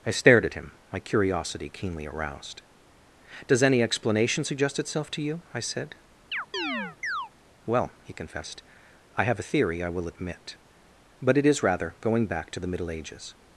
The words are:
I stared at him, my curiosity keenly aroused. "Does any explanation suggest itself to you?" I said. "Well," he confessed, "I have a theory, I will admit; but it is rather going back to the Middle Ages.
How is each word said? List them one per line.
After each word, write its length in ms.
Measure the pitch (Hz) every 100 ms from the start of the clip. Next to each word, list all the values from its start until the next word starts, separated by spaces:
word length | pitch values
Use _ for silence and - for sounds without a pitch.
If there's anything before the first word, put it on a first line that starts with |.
I 80 | -
stared 340 | - 139 117
at 100 | 87
him, 180 | - 78 - -
my 80 | 98
curiosity 680 | - 117 95 90 80 - 73
keenly 380 | - 98 82 76
aroused. 560 | 76 76 71 - - _ - _ - - _ - -
"Does 160 | - 123
any 220 | 135 127
explanation 600 | 113 - 120 107 117 -
suggest 360 | 143 139 143 -
itself 320 | 147 160 147
to 100 | -
you?" 220 | 147 165 -
I 60 | 123
said. 360 | - - 151 - - - - - 370 - - - - - - - 932 - _ _
"Well," 260 | - 120 82 -
he 100 | -
confessed, 480 | - 82 - - - - - - - _ -
"I 60 |
have 160 | 104 104
a 100 | -
theory, 360 | 156 98 85
I 60 | 87
will 200 | 87 85
admit; 480 | - 90 - - - _ _ - _ _ _
but 160 | 131 131
it 100 | 143
is 160 | 143
rather 320 | 101 90 85 -
going 260 | 113 117 104
back 240 | 85 80
to 100 | -
the 60 | 90
Middle 240 | 90 85
Ages. 460 | 80 - - - - -